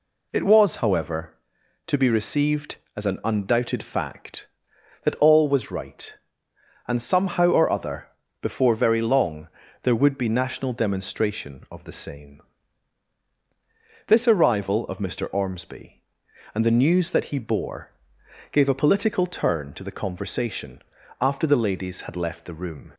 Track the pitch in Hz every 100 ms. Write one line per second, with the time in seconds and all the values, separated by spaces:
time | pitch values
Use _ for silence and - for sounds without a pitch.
0 | _ _ _ 165 185 220 208 - 113 90
1 | 80 80 85 _ _ _ _ _ - 135
2 | 131 113 - 147 147 147 - - _ -
3 | 101 95 113 107 98 120 120 120 - -
4 | 73 - - - - _ _ _ _ _
5 | - - 156 156 147 135 - 87 69 -
6 | - - _ _ _ _ _ _ - 120
7 | - 185 196 - 175 156 165 95 76 71
8 | - _ _ _ - - 127 110 120 113
9 | 113 135 92 78 80 _ - _ - 117
10 | 139 139 120 117 127 - 131 117 107 98
11 | - - 107 - - 67 - 85 - -
12 | - 71 71 71 _ _ _ _ _ _
13 | _ _ _ _ _ _ _ _ _ -
14 | - 214 - 202 143 104 98 107 - 95
15 | 95 - - 101 95 90 - 62 - _
16 | _ _ _ _ - 107 113 117 143 180
17 | 170 - - 143 110 107 69 52 - _
18 | _ _ _ - - 147 139 135 151 196
19 | - - 180 - 135 82 71 76 95 -
20 | 98 90 101 - 120 - 69 - _ _
21 | - - 131 - 147 135 107 92 92 -
22 | - 87 85 - - 80 87 73 -